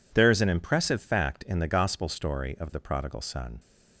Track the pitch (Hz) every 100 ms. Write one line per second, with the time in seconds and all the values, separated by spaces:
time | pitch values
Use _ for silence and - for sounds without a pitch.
0 | _ 113 117 104 101 87 - 156 - 123
1 | - 107 69 - - 90 80 92 95 -
2 | 85 - 78 69 67 - 78 73 - 69
3 | 69 57 - 69 60 58 _ _ _ _